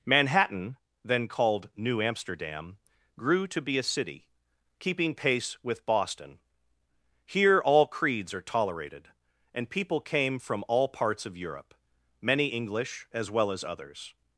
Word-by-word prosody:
Manhattan, 135 - +4 0.3
then 120 0 +1
called 105 -1 0
New 115 +1 -1
Amsterdam, 90 -6 -5 0.4
grew 180 +10 +2
to 170 -3 -4
be 140 -1 -1
a 130 - +1
city, 125 - -3 0.5
keeping 170 -4 0
pace 130 -4 0
with - - -5
Boston. 70 0 -1 0.9
Here 195 0 +6
all 150 +2 +7
creeds 120 - -2
are - - -6
tolerated, - - -4 0.4
and 120 0 -5
people 185 -6 -2
came 135 -4 0
from 105 -4 -5
all 125 +3 +3
parts 110 -5 -2
of 95 -6 -11
Europe, 90 -1 -10 0.5
many 140 - +3
English 115 -1 -4
as 115 -3 -4
well 105 -1 +1
as 95 -2 -5
others. 70 - -11
125 Hz, 140 wpm, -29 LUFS, 105-145 Hz, 0.9 s, all